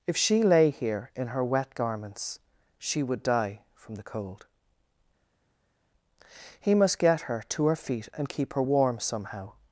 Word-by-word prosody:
If 175 -2 -1
she 220 +1 +5
lay 165 -7 +7
here 110 -7 -5
in 130 0 -5
her 130 +2 -2
wet 135 +1 -1
garments 110 -4 -5 0.4
she 150 - -2
would 130 -1 -4
die. 110 -5 -1
from 110 - -15
the 105 - -13
cold. 100 -2 -10 2.2
He 205 - +3
must 195 -2 +4
get 165 -1 +4
her 115 -3 -5
to 150 -2 +1
her 160 - +4
feet 125 -8 -6
and 145 -2 -5
keep 140 -2 -4
her 135 - +1
warm 130 -3 +2
somehow. 105 -3 -6
130 Hz, 160 wpm, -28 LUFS, 110-150 Hz, 2.2 s, lay